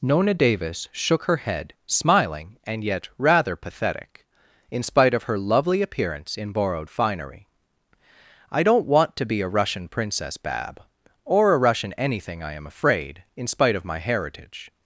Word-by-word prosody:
Nona 165 +10 +3
Davis 90 - +1
shook 165 -1 0
her 175 -1 +2
head, - - -6
smiling 80 +9 +2
and 110 0 -6
yet 100 -4 -4
rather - - +4
pathetic, - - -7 0.5
in 120 +2 -3
spite 130 +1 +5
of 120 - 0
her 115 -4 -2
lovely 140 - +2
appearance 85 - -4
in 105 -1 -7
borrowed 95 -7 -2
finery. - - -4 1.0
"I 155 - +2
don't 230 +5 +4
want 150 +3 +4
to 135 - -2
be 110 -2 -2
a 95 - -3
Russian 100 -2 -1
princess, 110 0 -4
Bab, - - -7 0.4
or 200 +2 +5
a - - +4
Russian 115 -5 +2
anything, 105 -10 -4
I 75 -1 -8
am 75 0 -12
afraid, 75 +3 -1
in 125 - -8
spite 110 -2 +3
of - - -7
my - - -6
heritage. - - -5
110 Hz, 160 wpm, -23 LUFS, 90-140 Hz, 1.0 s, spite